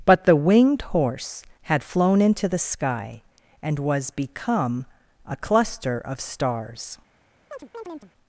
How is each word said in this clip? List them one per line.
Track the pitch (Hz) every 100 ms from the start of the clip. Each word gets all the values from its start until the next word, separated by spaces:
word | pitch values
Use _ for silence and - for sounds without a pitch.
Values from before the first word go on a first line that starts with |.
But | - 185
the | -
Winged | 156 156 220 262 285
Horse | - 180 131 127 - - - _
had | - 151
flown | - 185 180 196
into | 208 214 190
the | 175
sky | - - 139 117 104 113 _ _ _ _
and | 147 147
was | 143 143 131
become | - 139 - - 226 123 123 131 _ _ _ -
a |
cluster | - - 214 226 - 131 120
of | - 131
Stars. | - - 135 117 110 113 - - _ _ _ _ _ 571 - 466 392 320 190 _